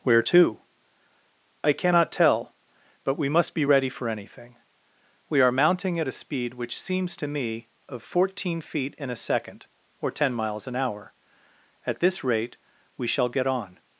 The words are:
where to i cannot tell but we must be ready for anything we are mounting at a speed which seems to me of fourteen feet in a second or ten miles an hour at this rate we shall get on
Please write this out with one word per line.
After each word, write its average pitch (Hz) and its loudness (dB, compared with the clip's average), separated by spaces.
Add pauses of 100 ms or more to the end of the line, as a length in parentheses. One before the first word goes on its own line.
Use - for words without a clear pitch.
where 117 4
to 135 4 (1040)
i 151 4
cannot 175 2
tell 120 2 (480)
but 139 -2
we 139 0
must 160 2
be 151 0
ready 139 4
for 123 -6
anything 113 -12 (720)
we 147 2
are 127 6
mounting 170 0
at 156 -2
a 127 -4
speed 123 -6
which 120 -8
seems 185 -4
to 143 -6
me 120 -6 (180)
of 120 -10
fourteen 180 -2
feet 135 -6
in 131 -6
a 123 -4
second 113 -4 (340)
or 131 -2
ten 131 0
miles 110 -4
an 123 -6
hour 113 -6 (720)
at 123 -4
this 185 0
rate 120 -2 (400)
we 123 -2
shall 123 0
get 131 -2
on 113 -4 (200)